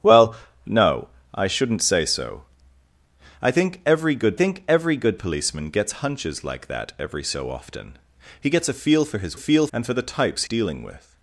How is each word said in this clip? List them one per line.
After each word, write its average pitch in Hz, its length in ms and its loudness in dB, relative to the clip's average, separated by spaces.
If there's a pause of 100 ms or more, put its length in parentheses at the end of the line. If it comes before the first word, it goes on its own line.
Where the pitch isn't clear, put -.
"Well, 113 320 8 (300)
no, 87 420 2 (260)
I 98 140 -2
shouldn't 113 340 -2
say 85 240 2
so. 60 380 -6 (960)
I 127 100 2
think 180 340 0
every 156 300 2
good 110 220 0
think 185 320 -2
every 165 280 2
good 113 220 0
policeman 76 500 -4
gets 101 240 -2
hunches 131 520 -6
like 65 220 -10
that 58 320 -10
every 73 240 -8
so 67 260 -6
often. 57 480 -14 (420)
He 139 100 -2
gets 160 200 0
a 131 40 -2
feel 151 320 2
for 117 140 -6
his 90 200 -8
feel 151 380 2
and 117 140 -4
for 123 80 -4
the 123 80 0
types - 420 -2
dealing 107 380 -4
with." 50 260 -18 (160)